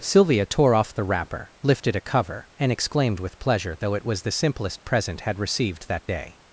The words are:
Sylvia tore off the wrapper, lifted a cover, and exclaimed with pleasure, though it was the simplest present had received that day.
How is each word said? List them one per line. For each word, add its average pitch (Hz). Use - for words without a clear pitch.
Sylvia 156
tore 135
off 110
the 110
wrapper, 92
lifted 131
a 98
cover, -
and 135
exclaimed 120
with 92
pleasure, 98
though 101
it 101
was 113
the 107
simplest -
present 98
had 104
received 98
that 87
day. 85